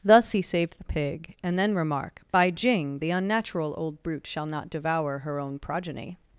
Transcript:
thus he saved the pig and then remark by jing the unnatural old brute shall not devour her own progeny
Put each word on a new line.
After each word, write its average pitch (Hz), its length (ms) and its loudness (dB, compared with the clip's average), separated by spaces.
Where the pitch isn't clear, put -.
thus 220 280 8
he 196 120 2
saved 170 360 0
the - 60 -18
pig 151 580 -4
and 180 160 0
then 208 160 2
remark 156 480 -2
by 180 200 4
jing 165 480 0
the 156 100 -2
unnatural 185 640 -2
old 156 280 -6
brute 160 220 -6
shall 151 200 -6
not 156 240 -6
devour 156 500 -2
her 143 200 -4
own 139 180 -6
progeny 175 640 -8